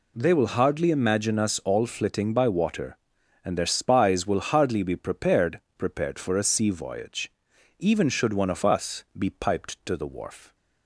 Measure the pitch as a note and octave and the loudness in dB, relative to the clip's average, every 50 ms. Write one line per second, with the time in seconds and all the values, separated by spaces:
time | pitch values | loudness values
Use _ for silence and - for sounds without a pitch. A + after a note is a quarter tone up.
0 | _ _ _ A#2 A#2+ E3 F3+ D#3 A#2 G#2 G2 A#2+ B2+ C#3+ D3 D3+ F3 F3 D#3+ C#3+ | _ _ _ 0 2 2 4 4 2 2 2 2 2 2 2 2 0 0 2 2
1 | A#2+ A2 G#2+ A2 G#2+ A2+ A2 G#2+ G#2+ G#2+ - - _ F#2+ G2 G#2+ A#2+ A#2+ - - | 2 2 2 2 2 0 0 0 0 0 -2 -4 _ 0 2 2 0 -2 -2 -4
2 | A2+ G2 - - G2+ G#2+ A2+ B2 C3 B2 F#2+ E2+ E2 D#2 - - C#2 B1+ - _ | -4 -2 -2 -2 -2 0 2 2 2 2 2 0 0 -2 -2 -8 -10 -10 -12 _
3 | _ _ _ _ _ _ _ _ _ F#2+ F2+ E2+ F2 - - - - - B2+ B2+ | _ _ _ _ _ _ _ _ _ -6 -2 -2 -2 -2 -2 -2 2 4 4 6
4 | A2 G2 F#2+ F2+ F2+ G2+ G2+ G2 - - - D3+ D3 B2+ A2+ G#2 F#2 F2+ F2 - | 6 4 2 0 0 -2 -2 -2 0 0 2 2 2 2 0 -2 0 -2 -4 -4
5 | - G2 F2 _ - F3+ F#3 A#2 F2 E2 D#2 - _ _ _ _ F#2+ F2+ _ - | -4 -8 -8 _ 0 2 2 2 2 0 -2 -8 _ _ _ _ -6 -6 _ -4
6 | E2 C#2 - - - F#2 F#2 G2 G2+ - - - A2 G#2 F#2 D#2+ C#2+ B1+ A#1+ A#1 | -4 -4 -6 -8 -4 -2 -2 0 0 0 0 0 0 0 -2 -4 -8 -10 -10 -10
7 | A1+ - _ - - - _ _ _ _ _ _ _ _ _ _ D#3+ G3+ A3+ G#3+ | -12 -10 _ -10 -10 -10 _ _ _ _ _ _ _ _ _ _ 0 0 2 2
8 | F#3 C3 - - - A2+ G#2 G2 G2 F#2 F2 - - G2+ - - - - - - | 2 0 2 0 0 0 0 0 0 0 0 2 2 2 2 2 0 -8 -10 -12
9 | - _ _ F#2+ G2 F#2+ - _ - G#2 F2+ D#2 - - - _ _ - F#2 D2+ | -14 _ _ -4 -4 -4 -4 _ -2 -2 -2 -2 -4 -10 -16 _ _ -6 -6 -6
10 | D2+ C#2+ C2 A#1+ G#1+ - - - - - _ _ _ _ _ _ _ | -6 -10 -10 -12 -14 -14 -14 -18 -20 -20 _ _ _ _ _ _ _